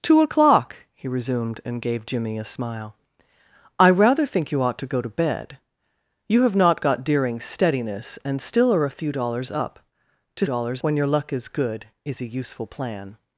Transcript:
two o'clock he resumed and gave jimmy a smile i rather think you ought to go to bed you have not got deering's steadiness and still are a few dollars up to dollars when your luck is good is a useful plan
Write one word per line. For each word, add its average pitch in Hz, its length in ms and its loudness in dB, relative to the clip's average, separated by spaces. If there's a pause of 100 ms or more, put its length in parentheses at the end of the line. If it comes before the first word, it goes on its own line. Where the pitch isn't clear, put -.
two 311 180 6
o'clock 294 540 4 (180)
he - 140 -10
resumed 120 580 -2
and 120 160 -6
gave 117 240 -4
jimmy 110 320 -4
a 110 80 -6
smile 113 500 -8 (840)
i 180 100 8
rather 240 380 4
think 170 240 -2
you 139 100 0
ought 123 160 0
to - 80 -8
go 127 160 -4
to 113 80 -6
bed 139 480 -4 (680)
you 240 160 4
have 220 120 2
not 175 240 4
got 135 240 0
deering's 127 400 0
steadiness 120 800 -2
and 139 180 -2
still 247 320 2
are 156 120 2
a 139 60 -4
few 151 200 -4
dollars 123 380 -4
up - 300 -4 (560)
to - 100 0
dollars 123 380 -2
when 151 200 0
your 143 100 0
luck 143 240 0
is 127 160 -6
good 113 380 -4 (180)
is 139 180 -8
a 123 60 -6
useful 120 380 -8
plan 107 540 -10 (180)